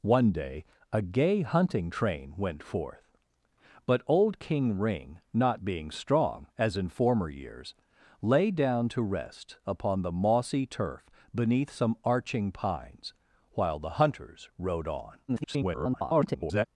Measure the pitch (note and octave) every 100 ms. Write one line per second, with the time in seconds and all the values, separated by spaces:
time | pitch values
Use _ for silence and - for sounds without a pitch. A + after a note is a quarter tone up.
0 | G2 B2 A#2 D#2 C#2 C#2+ - _ _ A2
1 | F#2 G#2 D#3+ G#3 C#3+ E3 F#3 G#2 E2+ -
2 | A2 D2+ C#2 D#2+ G2 D#2 - G2 C#2 -
3 | _ _ _ _ _ _ - - - B2
4 | - E3 G#3+ F#3+ - D3+ B2+ F#2+ A2 E2+
5 | C2 E2 _ A2+ B2+ A2+ F#2 F2 D#2 -
6 | - D3 A#2 - C#2+ - A2 F#2 F2+ -
7 | A#2+ A#2 E2 C#2+ B1+ A#1 - - _ _
8 | - _ G#2+ C#3 G#3+ E3+ C3+ A#2+ A#2 -
9 | G#2+ F#2 B1 - - - - G2 G#2+ F#2+
10 | F2+ F2 G#2 A#2 A#2+ C#3+ C3 - F#2 B1+
11 | _ - - - A2+ B2 C#3+ - A#2 A2+
12 | B2 B2 - A#2+ G2+ - G2+ D#2+ A#1+ -
13 | - _ _ _ _ - F2+ D2+ D#2 -
14 | D3+ - - - - - F2+ E2+ D#2 C#2+
15 | A1+ - - A#2+ - C#3+ F#2+ - B2+ B2+
16 | - D#3+ B2+ - D#2 G2 -